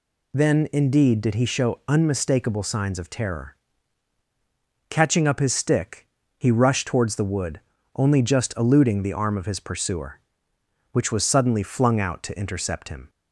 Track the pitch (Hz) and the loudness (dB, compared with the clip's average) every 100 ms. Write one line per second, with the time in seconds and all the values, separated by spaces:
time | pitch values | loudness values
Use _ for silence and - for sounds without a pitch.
0 | _ _ _ 135 151 151 151 143 143 143 | _ _ _ 0 2 2 2 0 2 4
1 | 139 110 110 104 120 - 120 - - 147 | 4 4 0 -2 -2 0 -2 -2 0 2
2 | 160 135 - 131 123 104 98 113 98 92 | 2 0 0 0 0 -4 -4 -4 -2 -4
3 | 87 - 104 78 65 _ _ _ _ _ | -8 -6 -6 -6 -10 _ _ _ _ _
4 | _ _ _ _ _ _ _ _ _ - | _ _ _ _ _ _ _ _ _ 0
5 | 160 175 151 135 139 - - 123 - - | 2 2 2 2 0 -2 0 -2 -2 -16
6 | _ _ _ _ 127 113 127 139 - 127 | _ _ _ _ 0 4 4 2 -2 0
7 | 117 - 101 98 87 78 _ _ _ - | 0 -2 -2 -2 -4 -8 _ _ _ 0
8 | 135 147 120 135 - - 117 143 123 101 | 2 4 4 0 0 -2 4 6 4 2
9 | 98 92 107 101 87 95 - - - 87 | -2 -2 -2 -2 -4 -8 -8 -8 -4 -6
10 | 69 - _ _ _ _ _ _ _ 120 | -6 -14 _ _ _ _ _ _ _ -4
11 | - 107 - 139 123 110 95 - 120 113 | -2 -2 0 2 2 0 -4 0 2 2
12 | 95 76 - - 98 87 - 80 - 69 | -2 -6 -10 -8 -8 -6 -6 -8 -8 -14
13 | 65 _ _ | -16 _ _